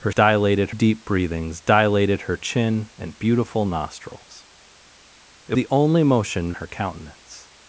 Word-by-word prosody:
Her 105 - -2
dilated 105 -1 +3
deep 110 0 0
breathings 85 -4 -3
dilated 100 +1 +3
her 90 - -4
chin 110 -1 -2
and - - -13
beautiful 115 -1 0
nostrils; 80 -6 -9 1.0
it - - -2
the 125 - +1
only 150 +4 +4
motion 100 - +1
her - - -12
countenance. - - -11
105 Hz, 125 wpm, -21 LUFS, 95-115 Hz, 1.0 s, only